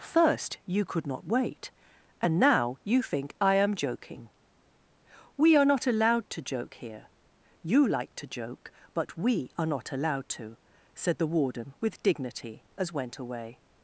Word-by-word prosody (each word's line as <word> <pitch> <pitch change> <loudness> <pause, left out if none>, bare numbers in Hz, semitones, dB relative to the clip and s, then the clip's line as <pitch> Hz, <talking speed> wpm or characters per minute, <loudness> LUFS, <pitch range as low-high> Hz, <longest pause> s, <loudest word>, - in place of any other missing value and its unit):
"First 330 -2 +2
you 200 +2 0
could 170 -4 -4
not 130 -2 -6
wait, 250 +4 -1 0.5
and 170 -1 +2
now 120 -4 +5
you 245 +5 +3
think 140 - -5
I 195 -1 +5
am 200 +1 +3
joking. - - -6 1.1
We 315 +2 +7
are 285 - +8
not 280 -2 +3
allowed 230 -1 +3
to 165 - -5
joke 130 -3 -6
here. 110 -3 -13 0.5
You 265 - +5
like - - -2
to - - -9
joke, - - -9 0.2
but - - -3
we 230 - 0
are 165 - 0
not 145 -6 -3
allowed 135 -1 -2
to," 110 -1 -7 0.4
said 170 -2 -1
the 165 -2 +1
warden 135 -5 -2
with 220 -1 -3
dignity 125 - -2
as 180 -3 -3
went 130 -3 -5
away. 120 -2 -9
165 Hz, 160 wpm, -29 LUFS, -, 1.1 s, are